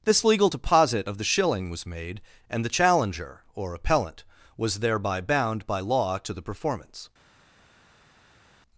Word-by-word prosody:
This 215 -1 +6
legal 220 -3 +5
deposit 145 - +3
of 105 -1 -7
the 110 - -6
shilling 105 - +1
was 85 +1 -7
made, 85 +3 -10 0.3
and 115 -1 -2
the 120 - -4
challenger, 175 - +2
or 90 -3 -7
appellant, 85 - -1 0.3
was 110 -2 -1
thereby 100 -5 -1
bound 110 -4 -1
by 100 -3 -3
law 95 -3 -1
to 100 +2 -8
the 95 - -12
performance. - - -7
110 Hz, 145 wpm, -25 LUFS, 95-145 Hz, 0.3 s, This